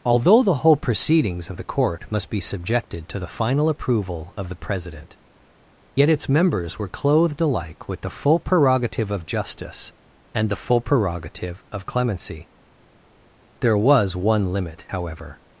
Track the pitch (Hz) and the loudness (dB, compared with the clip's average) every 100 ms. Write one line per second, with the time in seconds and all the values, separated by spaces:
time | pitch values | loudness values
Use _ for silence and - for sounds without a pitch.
0 | 123 120 127 226 208 139 160 151 - 110 | 4 4 6 6 6 4 4 4 2 0
1 | - 160 110 87 82 90 - - 117 85 | 4 4 2 -2 -6 -8 -4 0 0 0
2 | - 104 - 104 - 92 87 117 - 87 | -4 -4 -2 -4 -2 -4 -2 -2 -2 -10
3 | 82 101 87 - 113 139 156 151 - 113 | -8 -8 -8 -2 0 2 0 -2 0 0
4 | 90 85 82 - 92 85 - 95 85 76 | 0 -6 -8 -8 -8 -8 -4 -4 -6 -12
5 | 71 - _ _ _ _ _ _ _ - | -16 -20 _ _ _ _ _ _ _ 2
6 | 147 156 - 143 185 104 85 - 101 - | 2 2 2 2 2 0 -4 -6 -8 -2
7 | 143 151 170 143 160 104 80 - - 95 | 2 4 2 0 0 0 -4 -12 -8 -6
8 | 98 - 139 170 - 180 135 131 120 - | -6 -2 2 2 2 2 4 2 0 -2
9 | 104 101 80 110 101 - - - - _ | -2 -4 -4 -4 -4 -8 -6 -6 -6 _
10 | _ _ _ 110 110 101 - 123 - 139 | _ _ _ -2 -2 -2 0 0 4 2
11 | 92 85 76 - 90 87 _ 101 - 123 | 2 -2 -8 -8 -8 -8 _ -10 -4 -2
12 | 123 95 - 82 - _ _ _ _ _ | -2 -2 -6 -8 -14 _ _ _ _ _
13 | _ _ _ _ _ _ 120 104 117 139 | _ _ _ _ _ _ 2 4 4 4
14 | 98 90 98 107 95 98 87 80 - 92 | 2 0 2 2 0 -2 -4 -8 -8 -6
15 | 87 80 78 73 _ _ | -6 -8 -12 -16 _ _